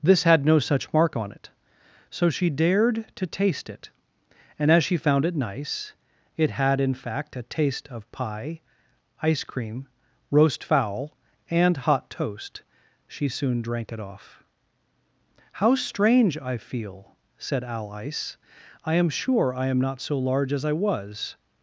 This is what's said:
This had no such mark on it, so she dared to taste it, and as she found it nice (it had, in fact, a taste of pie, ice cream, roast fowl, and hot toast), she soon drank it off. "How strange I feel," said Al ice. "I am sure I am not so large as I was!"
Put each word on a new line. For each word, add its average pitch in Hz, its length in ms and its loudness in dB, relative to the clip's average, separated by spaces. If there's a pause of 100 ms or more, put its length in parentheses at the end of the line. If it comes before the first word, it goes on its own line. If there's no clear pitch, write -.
This 175 200 6
had 165 220 4
no 156 120 6
such - 360 0
mark 160 220 2
on 104 160 -4
it, - 200 -20 (580)
so - 200 0
she 175 200 0
dared 202 560 0 (100)
to 185 120 -6
taste 190 420 -4
it, - 220 -16 (680)
and 151 140 2
as 165 120 6
she 175 140 0
found 139 280 2
it 175 100 -2
nice 120 580 -6 (440)
(it 156 140 2
had, 135 300 0
in 135 140 0
fact, 123 400 -8
a 123 80 -8
taste - 460 -2
of 117 220 -12
pie, 120 500 -6 (600)
ice 160 220 0
cream, 120 440 -6 (440)
roast 147 320 4
fowl, 123 520 -2 (380)
and 170 280 2
hot 135 300 0
toast), - 540 -8 (460)
she - 180 -4
soon 127 340 -2
drank 117 300 -6
it 110 80 -8
off. 98 460 -14 (1080)
"How 233 220 4
strange 220 640 2
I 127 200 -4
feel," 98 580 -8 (200)
said 123 280 -4
Al 113 260 -6
ice. 107 460 -8 (480)
"I 160 100 0
am 175 140 4
sure 170 440 2
I 131 140 -2
am 131 140 2
not 135 200 -2
so 147 160 -2
large 131 360 0
as 139 120 -2
I 151 60 0
was!" 143 640 -4 (280)